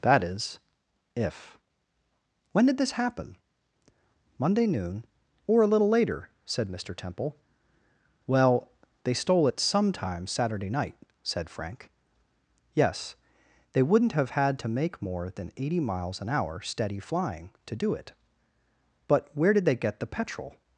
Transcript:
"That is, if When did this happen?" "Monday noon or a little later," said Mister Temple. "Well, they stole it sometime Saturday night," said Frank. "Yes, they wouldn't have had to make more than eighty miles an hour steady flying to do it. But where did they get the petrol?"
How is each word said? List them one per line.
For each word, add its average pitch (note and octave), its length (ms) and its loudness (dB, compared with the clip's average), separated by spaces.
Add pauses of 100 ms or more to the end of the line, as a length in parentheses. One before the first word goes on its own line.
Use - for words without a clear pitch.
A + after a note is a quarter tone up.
"That B2 220 6
is, F#2 360 -8 (560)
if - 440 -4 (920)
When G#3+ 120 6
did C4 120 4
this C4 240 -2
happen?" - 360 -6 (1000)
"Monday G3+ 260 2
noon G#2+ 400 -2 (400)
or A3+ 160 4
a G#3+ 60 6
little G#3 200 4
later," G#3 420 0 (140)
said G#2+ 260 -4
Mister F#2 240 -10
Temple. G2+ 440 -8 (880)
"Well, C3 420 4 (360)
they B2 80 2
stole E3+ 340 4
it B2 160 2
sometime F#2+ 680 0
Saturday G#2+ 440 -4
night," A#2+ 260 -4 (260)
said - 280 -6
Frank. E2 400 -12 (840)
"Yes, - 440 0 (560)
they C3+ 100 4
wouldn't A3 300 4
have D3 180 0
had C#3 300 0
to A#2 80 -6
make C3 340 -4
more F2+ 260 -4
than F2 300 -10
eighty D3+ 200 -2
miles F#2 440 -4
an G2+ 80 -6
hour F2+ 320 -4
steady G2+ 360 -6
flying G2 520 -6 (160)
to G#2+ 100 -10
do G#3 160 -2
it. - 200 -8 (920)
But - 300 2
where F3 160 4
did G3 140 4
they C3 100 4
get - 240 -4
the - 60 -6
petrol?" - 480 -8 (220)